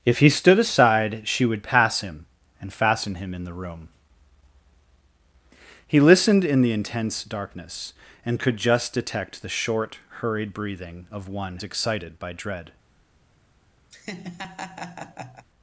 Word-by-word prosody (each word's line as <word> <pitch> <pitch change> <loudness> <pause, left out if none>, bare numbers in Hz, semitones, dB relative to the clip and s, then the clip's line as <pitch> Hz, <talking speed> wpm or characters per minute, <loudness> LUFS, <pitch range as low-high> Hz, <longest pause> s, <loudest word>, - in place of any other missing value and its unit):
If 120 -1 +2
he 150 - +8
stood 180 +6 +6
aside 110 - +3
she 125 - +1
would 110 -3 -2
pass 115 -1 +3
him 85 -5 -13 0.3
and 95 0 -13
fasten 110 -2 0
him 90 +1 -10
in 90 0 -10
the 90 - -12
room. 85 -3 -13 2.0
He 150 - +4
listened 185 +5 +7
in 135 -4 +2
the 120 -2 +3
intense 110 +1 -5
darkness, 105 -2 -11 0.3
and 120 0 -3
could 130 -3 -1
just 120 +2 0
detect - - -6
the - - -12
short, 110 -1 -3 0.2
hurried 110 -3 -5
breathing 90 -4 -10
of 100 -2 -12
one 95 -2 -9
excited 100 -5 -5
by 90 -1 -10
dread. 85 -1 -11
110 Hz, 125 wpm, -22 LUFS, 95-120 Hz, 2.0 s, he